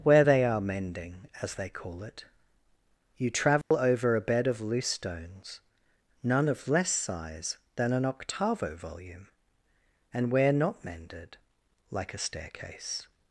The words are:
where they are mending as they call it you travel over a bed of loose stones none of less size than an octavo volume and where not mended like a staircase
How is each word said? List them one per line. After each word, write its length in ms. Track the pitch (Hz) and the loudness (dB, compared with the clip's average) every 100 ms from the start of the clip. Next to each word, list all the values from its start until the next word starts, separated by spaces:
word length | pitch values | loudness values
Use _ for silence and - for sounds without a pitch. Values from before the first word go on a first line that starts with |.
where 200 | 147 151 | 8 8
they 240 | 147 135 123 | 8 6 4
are 160 | 110 | 2
mending 640 | 98 98 95 87 85 92 - - | 0 -2 -4 -6 -10 -14 -18 -10
as 140 | 101 - | -8 -6
they 120 | 95 | -10
call 360 | - 92 87 | -10 -12 -10
it 200 | 107 - - _ _ _ _ _ _ _ _ _ | -12 -16 -20 _ _ _ _ _ _ _ _ _
you 120 | 123 | -2
travel 460 | - 147 147 - 151 | 2 4 4 4 2
over 400 | 127 123 120 113 | 4 4 4 2
a 60 | |
bed 260 | 101 120 127 | 2 2 2
of 140 | 110 | -2
loose 260 | 107 120 | -2 -2
stones 760 | - - 92 85 85 95 - - _ _ _ _ _ _ | -2 -6 -6 -8 -12 -16 -18 -18 _ _ _ _ _ _
none 260 | 123 127 151 | 0 2 2
of 200 | 127 - | -2 0
less 220 | 156 180 | 0 2
size 680 | - - 87 80 80 - - _ - | -2 -4 -6 -8 -10 -10 -10 _ -2
than 160 | 120 | 0
an 120 | 127 | 2
octavo 720 | 131 131 - - 208 233 82 | 0 -4 -10 -4 -2 -2 -4
volume 540 | 80 82 85 90 87 98 _ _ _ _ _ _ _ _ | -6 -12 -12 -14 -16 -20 _ _ _ _ _ _ _ _
and 180 | 123 123 | -2 2
where 220 | 131 139 | 4 4
not 320 | 143 165 - | 4 0 -2
mended 540 | - 82 82 82 85 - _ _ _ _ _ | -12 -12 -14 -16 -16 -20 _ _ _ _ _
like 240 | 104 95 | -8 -6
a 60 | - | -8
staircase 880 | - - 80 - 92 - - - - _ _ | -8 -8 -12 -14 -14 -14 -10 -10 -10 _ _